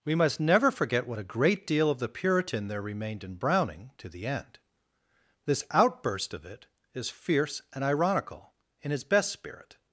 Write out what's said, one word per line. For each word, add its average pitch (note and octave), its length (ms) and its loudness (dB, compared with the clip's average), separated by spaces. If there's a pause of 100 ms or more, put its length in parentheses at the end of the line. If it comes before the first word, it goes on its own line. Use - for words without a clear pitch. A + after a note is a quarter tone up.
We D3+ 120 0
must E3 240 4
never G3 320 6
forget A#2+ 360 0
what A#2 120 -6
a G#2 40 -8
great C#3 440 0
deal D3+ 240 2
of B2+ 80 -2
the B2 100 -2
Puritan F3+ 580 -2
there G#2 140 -6
remained G#2 420 -6
in F#2 120 -10
Browning B2 600 0
to - 120 -14
the F2 180 -10
end. C3 320 -8 (840)
This C#3+ 260 0
outburst D3+ 600 2
of D#2 120 -12
it F#2+ 220 -16 (260)
is B2 160 -8
fierce - 540 -2 (100)
and C3+ 100 -6
ironical, D3+ 720 -2 (280)
in C#3+ 100 -6
his C#3 120 -2
best G3+ 300 2
spirit. - 440 -16 (160)